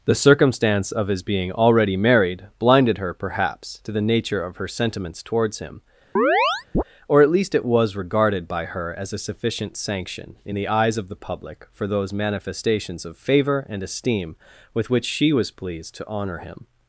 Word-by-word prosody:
The - - +4
circumstance 120 -8 +5
of 110 -3 -2
his 95 -3 -1
being 95 -1 -3
already 115 -1 +4
married, 95 -4 +3
blinded 125 -2 +5
her 95 -3 -5
perhaps - - -4
to - - -9
the 105 0 -2
nature 115 -2 0
of 90 0 -10
her 95 - -6
sentiments 100 -7 -4
towards 110 -1 -2
him, - - -13 1.3
or 145 0 +7
at 145 - +7
least 190 +2 +1
it - - +2
was 115 -4 +2
regarded 100 -2 0
by 85 -2 -4
her 85 -2 -6
as 100 +2 -8
a 105 - -5
sufficient 110 0 -5
sanction 95 -4 -6
in 100 - -8
the 100 0 -4
eyes 110 +1 +2
of 100 -5 -6
the 105 - -11
public - - -11
for - - -5
those 100 -1 -3
manifestations 100 -2 -3
of 85 0 -13
favor 140 0 +2
and 100 -3 -8
esteem 95 -4 -4 0.4
with 110 -2 -3
which 120 -1 +1
she 150 +4 +2
was - - +1
pleased 85 -4 -11
to - - -11
honor 100 -5 -6
him. 80 - -15
105 Hz, 180 wpm, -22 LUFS, 95-115 Hz, 1.3 s, or